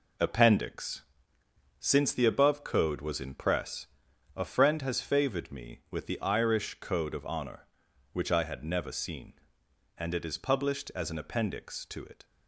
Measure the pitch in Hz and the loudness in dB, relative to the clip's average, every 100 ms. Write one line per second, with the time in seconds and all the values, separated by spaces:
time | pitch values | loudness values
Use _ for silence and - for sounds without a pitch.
0 | _ _ 85 - 117 95 64 - - - | _ _ -2 6 8 8 2 -8 -10 -12
1 | _ _ _ _ _ _ _ _ - 139 | _ _ _ _ _ _ _ _ 2 4
2 | 143 - 117 107 143 143 - 104 80 71 | 4 4 4 6 4 4 0 2 2 0
3 | 73 73 67 67 101 82 - - - _ | -4 -4 -8 -2 2 2 0 -12 -14 _
4 | _ _ _ - - - 139 156 135 117 | _ _ _ -8 -4 4 4 4 -4 -6
5 | - 143 143 95 - 67 58 57 _ 82 | 0 2 2 -2 -6 -12 -12 -16 _ -6
6 | - 92 95 107 117 110 - - - 87 | -4 -4 0 0 2 0 -2 -12 -2 -2
7 | 78 73 69 80 69 50 _ _ _ _ | 0 -4 -4 -4 -6 -12 _ _ _ _
8 | _ 90 87 85 78 67 76 90 69 - | _ -4 2 0 0 -6 -2 -2 -2 -8
9 | - 76 53 - _ _ _ _ _ - | -8 -8 -10 -20 _ _ _ _ _ -8
10 | 85 85 80 - - 135 143 139 - - | -4 -2 -4 -6 -2 0 0 -4 -8 -6
11 | 82 82 - 117 107 67 - - - - | -4 -4 -4 -2 -2 -4 -10 -12 -10 -12
12 | 62 - - _ | -12 -18 -20 _